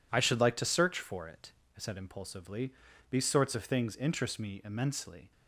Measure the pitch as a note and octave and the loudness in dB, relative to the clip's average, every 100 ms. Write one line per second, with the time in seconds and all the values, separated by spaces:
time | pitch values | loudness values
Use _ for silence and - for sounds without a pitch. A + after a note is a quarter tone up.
0 | _ A#2 - A#2+ A#2+ A#2+ - - F3+ - | _ 2 2 6 6 6 0 4 4 2
1 | - F#2 E2 - - _ _ - - F#2+ | -8 -8 -10 -14 -20 _ _ -10 -8 -8
2 | F#2 - F#2 G2 F2+ G#2 C3 - - - | -8 -10 -10 -12 -8 -6 -6 -8 -20 -20
3 | _ B2+ C3 D3 C3+ A#2 - B2 A#2 - | _ 0 4 4 4 0 0 0 0 0
4 | C#3 E3+ A#2+ - G#2 G2 G#2 G#2+ C#3 C3 | -2 0 -2 -4 -6 -8 -8 -2 -2 -2
5 | - E2+ - _ | -10 -14 -18 _